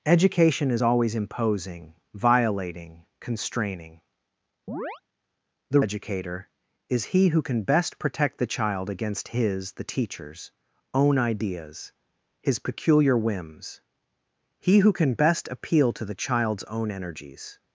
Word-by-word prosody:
Education 165 -4 +4
is 120 0 0
always 120 -1 +3
imposing, 100 -7 -4 0.2
violating, 95 -8 +1 0.2
constraining; 95 -8 -5 1.7
the 145 +1 +5
educator 100 -5 -3 0.4
is 120 - -2
he 185 0 +6
who 160 -1 +3
can 125 -8 -2
best 160 - +1
protect 145 -1 -1
the 125 -2 -2
child 100 -3 -2
against 105 +1 -5
his 100 -5 -2
(the - - -9
teacher's) 75 +3 -6 0.4
own 140 +1 +4
ideas, 100 -10 -3 0.5
his - - 0
peculiar 150 -5 +3
whims; 95 -9 -5 0.8
he 195 +3 +5
who 210 +2 +7
can 150 -10 +1
best 160 +5 +2
appeal 125 0 +1
to 110 - -8
the 100 -2 -8
child's 115 -5 -1
own 110 +1 -4
energies. 80 -8 -10
115 Hz, 120 wpm, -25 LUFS, 95-135 Hz, 1.7 s, who